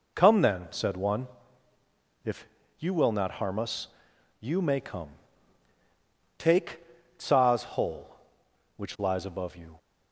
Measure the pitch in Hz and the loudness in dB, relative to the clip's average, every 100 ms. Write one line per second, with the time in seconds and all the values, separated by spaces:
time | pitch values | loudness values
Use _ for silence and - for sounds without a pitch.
0 | _ - 190 220 127 92 87 - 104 92 | _ 6 6 8 4 2 -8 -4 -2 0
1 | 98 107 127 - _ _ _ _ _ _ | 0 -2 -4 -16 _ _ _ _ _ _
2 | _ _ 113 - - _ _ _ 170 180 | _ _ -8 -8 -12 _ _ _ -4 0
3 | 131 107 92 - 101 98 117 - - _ | 2 2 -2 -4 -4 -4 -4 -8 -12 _
4 | _ _ _ _ 110 180 165 139 - 92 | _ _ _ _ -6 -2 0 -2 -4 -10
5 | 76 73 _ _ _ _ _ _ _ _ | -10 -16 _ _ _ _ _ _ _ _
6 | _ _ _ _ 165 175 175 - - - | _ _ _ _ 2 2 0 -18 -20 -20
7 | _ _ - 139 123 120 - - 95 78 | _ _ 2 4 4 2 -2 -4 -4 -4
8 | - - _ _ _ _ _ - 101 - | -16 -20 _ _ _ _ _ -12 -10 -4
9 | 98 92 92 87 90 85 82 80 _ _ | -2 -2 -4 -6 -8 -10 -18 -20 _ _
10 | _ | _